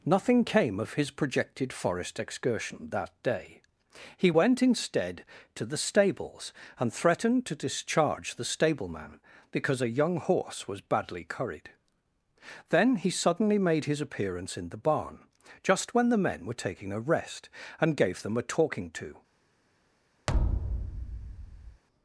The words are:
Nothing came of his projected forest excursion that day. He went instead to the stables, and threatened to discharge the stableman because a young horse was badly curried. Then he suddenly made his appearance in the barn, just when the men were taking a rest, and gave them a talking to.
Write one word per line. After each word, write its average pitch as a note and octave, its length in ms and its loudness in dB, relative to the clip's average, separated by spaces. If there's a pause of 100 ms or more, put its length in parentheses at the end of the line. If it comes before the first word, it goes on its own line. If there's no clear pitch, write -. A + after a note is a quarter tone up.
Nothing A3 380 4
came C3+ 360 2
of A2 140 -4
his D3 180 -2
projected C3 600 -2
forest - 480 -4
excursion - 720 -4
that F#2 320 -4
day. - 400 -4 (560)
He F3+ 140 4
went G#3 340 6
instead G#2 640 0 (300)
to A#2+ 100 -4
the C3+ 120 -6
stables, - 760 0 (260)
and A#2+ 140 0
threatened A#3 540 2
to D#3+ 80 -6
discharge - 840 -2
the A#2+ 80 -8
stableman F#2+ 760 -2 (320)
because C#3 300 -2
a B2 80 0
young D3 280 0
horse - 500 -2
was G2 140 -8
badly F2+ 440 -4
curried. F#2+ 460 -8 (1000)
Then A3 260 6
he F3+ 160 2
suddenly G#3 480 2
made E3 260 2
his D3 160 -2
appearance F#2+ 560 -4
in F2 120 -8
the G2 80 -10
barn, A2 480 -2 (380)
just - 320 0
when A#3+ 160 4
the A#3+ 60 4
men A2 300 0
were A2+ 80 -6
taking G2 380 -6
a G#2 80 -4
rest, C3 500 -2 (300)
and D#3+ 180 2
gave F#2+ 240 2
them G#2+ 160 -2
a A#2 60 0
talking A2+ 480 0
to. - 260 -12 (2750)